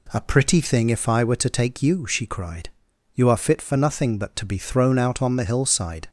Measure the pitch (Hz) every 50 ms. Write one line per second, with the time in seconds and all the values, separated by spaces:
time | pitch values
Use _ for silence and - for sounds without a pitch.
0 | _ - - 113 - - - 143 135 - - 170 143 - - 120 113 117 117 -
1 | - 120 113 117 120 113 123 - - 123 - - 120 123 127 - 139 147 180 185
2 | 135 - - - 117 - - - 92 85 85 85 85 - _ _ _ _ _ _
3 | _ _ _ - 123 123 117 107 - - 151 - - - 143 135 143 147 - -
4 | 147 120 110 101 101 - _ - - 95 101 92 - - - 131 127 131 131 127
5 | 123 127 123 - 131 127 127 127 120 92 120 127 135 - - - 95 82 82 80
6 | - -